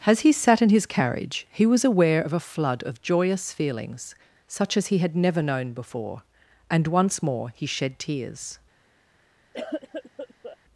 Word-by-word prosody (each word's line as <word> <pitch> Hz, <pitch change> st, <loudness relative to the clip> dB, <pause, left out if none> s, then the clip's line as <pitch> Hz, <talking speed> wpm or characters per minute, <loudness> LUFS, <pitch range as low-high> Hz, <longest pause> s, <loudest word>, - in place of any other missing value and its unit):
As 215 Hz, +1 st, +4 dB
he 310 Hz, -, +8 dB
sat 235 Hz, -6 st, +5 dB
in 225 Hz, -, +6 dB
his 210 Hz, -1 st, +5 dB
carriage -, -, -3 dB
he 215 Hz, -, +3 dB
was 245 Hz, +2 st, +4 dB
aware 170 Hz, -9 st, +4 dB
of 155 Hz, 0 st, -5 dB
a 175 Hz, -, 0 dB
flood 130 Hz, -6 st, -4 dB
of 115 Hz, -3 st, -10 dB
joyous 180 Hz, +2 st, 0 dB
feelings 125 Hz, -5 st, -6 dB, 0.3 s
such 200 Hz, +1 st, -3 dB
as 200 Hz, -, +1 dB
he 195 Hz, -3 st, +1 dB
had 175 Hz, -1 st, -1 dB
never 175 Hz, -2 st, +2 dB
known 130 Hz, -4 st, -3 dB
before, 120 Hz, -3 st, -10 dB, 0.5 s
and 165 Hz, -1 st, +2 dB
once 185 Hz, +4 st, +2 dB
more 120 Hz, -7 st, -4 dB
he 145 Hz, -, -8 dB
shed 135 Hz, 0 st, -4 dB
tears. 135 Hz, -6 st, -8 dB
170 Hz, 155 wpm, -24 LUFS, 135-195 Hz, 0.5 s, he